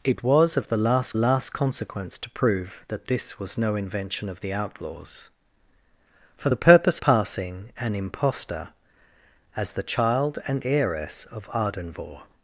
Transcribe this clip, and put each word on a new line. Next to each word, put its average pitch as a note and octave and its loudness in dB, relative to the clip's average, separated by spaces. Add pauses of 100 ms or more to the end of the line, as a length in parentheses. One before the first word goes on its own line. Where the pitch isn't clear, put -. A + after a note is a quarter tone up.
It - 0
was D3+ 4
of B2 -2
the A2+ 0
last A#2+ 2
last B2 2
consequence G#2 -4
to - -10
prove F#2+ -2
that - -8
this - -4
was F#2+ -6
no A2 0
invention G2 -4
of F2+ -8
the F#2+ -4
outlaw's, D#2+ -8 (1040)
for - -2
the B2+ 2
purpose E3+ 8
passing G2 2
an A2+ -2
impostor F#2+ -4 (880)
as G#2 -2
the G2+ -4
child B2+ 0
and C3+ -2
heiress G2 -2
of A2 -12
Ardenvohr. F2 -4 (200)